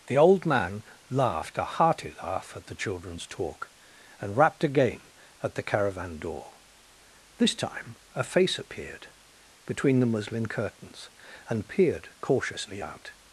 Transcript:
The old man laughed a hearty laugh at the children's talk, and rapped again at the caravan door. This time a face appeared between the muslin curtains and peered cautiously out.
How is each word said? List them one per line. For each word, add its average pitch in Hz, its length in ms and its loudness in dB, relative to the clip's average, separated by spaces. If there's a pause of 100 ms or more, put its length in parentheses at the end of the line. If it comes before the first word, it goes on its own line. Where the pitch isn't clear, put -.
The 127 100 2
old 175 280 8
man 110 380 0 (260)
laughed 113 480 0
a - 60 0
hearty - 520 2
laugh 92 400 -6
at 101 100 -14
the - 100 -12
children's 87 520 -8
talk, - 440 -8 (480)
and 101 160 -6
rapped 151 280 4
again 139 380 2 (420)
at 107 120 -4
the - 80 -6
caravan 92 540 -2
door. 78 380 -10 (840)
This - 180 2
time - 420 -8 (180)
a 135 80 -4
face 180 340 2
appeared - 500 -12 (580)
between 131 340 4
the 123 80 4
muslin 113 400 -2
curtains - 600 -8 (400)
and 110 180 -2
peered 135 420 2 (100)
cautiously - 640 -2
out. - 320 -12 (200)